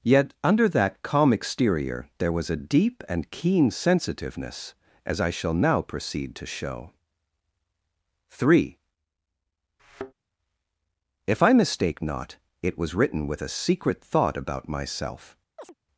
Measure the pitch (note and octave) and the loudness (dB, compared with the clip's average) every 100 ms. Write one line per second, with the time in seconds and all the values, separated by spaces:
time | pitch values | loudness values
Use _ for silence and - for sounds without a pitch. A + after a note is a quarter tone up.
0 | A#2 C3+ C#3 _ D3 G#3+ A3 C#3 G2 - | 6 4 4 _ 0 4 4 4 0 -2
1 | - D3 D3 G#2+ - - A#2+ D#2+ C2 B1 | -2 2 4 2 -2 0 0 2 -2 -6
2 | C2+ _ E2+ E2+ D#2+ D#2 C#2+ C#3 A3+ - | -12 _ -2 -2 -4 -6 0 2 2 -4
3 | - F2 - - F3 F#3+ C3 - E3+ F3+ | -6 -6 -6 -4 0 2 2 2 0 0
4 | - D2+ C2+ - B1+ - - _ _ _ | -2 -8 -8 -10 -12 -12 -18 _ _ _
5 | - E2 F2 - F2 E2 D3 A#2+ - C#2+ | -8 -2 -2 -2 -2 0 2 0 -2 -10
6 | - D#2 C2+ - D2 - C#2+ B1 C#2+ _ | -8 -8 -8 -10 -12 -8 -8 -10 -14 _
7 | _ _ _ _ _ _ _ _ _ _ | _ _ _ _ _ _ _ _ _ _
8 | _ _ _ - B2 E3 C2+ - _ _ | _ _ _ -2 4 4 2 -10 _ _
9 | _ _ _ _ _ _ _ _ _ - | _ _ _ _ _ _ _ _ _ -16
10 | - _ _ _ _ _ _ _ _ _ | -16 _ _ _ _ _ _ _ _ _
11 | _ _ - G#2+ F#3+ B3+ G3 - F2+ - | _ _ -4 4 6 6 4 0 -2 -2
12 | D#2 C2+ B1+ - _ _ F#2 D#2 E2 F2 | -6 -6 -8 -16 _ _ -6 -2 -4 0
13 | C3+ D#2 C#2+ D2 C#2 - - F#3 - - | 0 0 -4 -6 -6 -4 -2 0 -2 -4
14 | _ E3 F#2+ C#2 C#2+ C2+ - C#2+ C#2+ - | _ 0 0 -2 -6 -8 -6 -6 -6 -8
15 | B1+ - - _ _ - - D#4 _ | -8 -10 -20 _ _ -20 -20 -20 _